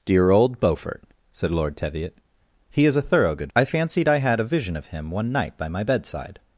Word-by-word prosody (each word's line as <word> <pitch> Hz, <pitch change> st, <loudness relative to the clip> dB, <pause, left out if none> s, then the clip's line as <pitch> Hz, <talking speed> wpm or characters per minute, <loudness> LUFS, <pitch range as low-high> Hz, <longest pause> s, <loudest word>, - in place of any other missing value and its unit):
Dear 95 Hz, -1 st, +4 dB
old 120 Hz, +5 st, +4 dB
Beaufort!" -, -, -1 dB, 0.3 s
said 85 Hz, -, -3 dB
Lord 75 Hz, -3 st, -2 dB
Teviot;" -, -, -7 dB, 0.5 s
he 145 Hz, -, +4 dB
is 145 Hz, -1 st, +4 dB
a 145 Hz, -, +2 dB
thorough 85 Hz, -, +3 dB
good. 70 Hz, -1 st, -10 dB
I 120 Hz, +2 st, +5 dB
fancied 165 Hz, +3 st, 0 dB
I 150 Hz, 0 st, +5 dB
had 120 Hz, -4 st, +1 dB
a 115 Hz, -, 0 dB
vision 110 Hz, -, -2 dB
of 75 Hz, -, -13 dB
him 80 Hz, +1 st, -9 dB
one 105 Hz, +5 st, -3 dB
night 140 Hz, +2 st, -3 dB
by 80 Hz, -, -6 dB
my 90 Hz, +6 st, -5 dB
bedside. -, -, -4 dB
110 Hz, 220 wpm, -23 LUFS, -, 0.5 s, I